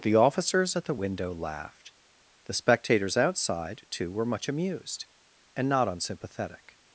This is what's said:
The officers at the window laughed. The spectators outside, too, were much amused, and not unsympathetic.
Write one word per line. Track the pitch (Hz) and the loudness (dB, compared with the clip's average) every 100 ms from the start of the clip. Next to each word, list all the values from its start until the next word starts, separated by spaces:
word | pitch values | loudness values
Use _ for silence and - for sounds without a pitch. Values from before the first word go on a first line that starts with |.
The | 113 | 6
officers | 110 127 - - 185 185 | 6 6 4 0 0 0
at | 175 | -2
the | - | -4
window | 123 98 95 90 | -4 -2 -2 -4
laughed. | 87 80 76 78 - - _ _ _ _ _ | -4 -6 -6 -12 -16 -20 _ _ _ _ _
The | - | -8
spectators | - - 117 - 110 98 120 | -2 4 4 4 2 4 2
outside, | 147 180 - 85 82 113 _ | 2 0 -4 -4 -6 -10 _
too, | - 87 | -6 -4
were | 101 117 | -2 -2
much | 107 - | -2 -4
amused, | 143 185 170 - - - _ _ _ _ - | -4 -4 -6 -10 -12 -12 _ _ _ _ -2
and | 131 | 2
not | 139 113 | 2 2
unsympathetic. | 87 - 98 - - 90 73 - _ _ | -2 -6 -8 -10 -8 -8 -10 -20 _ _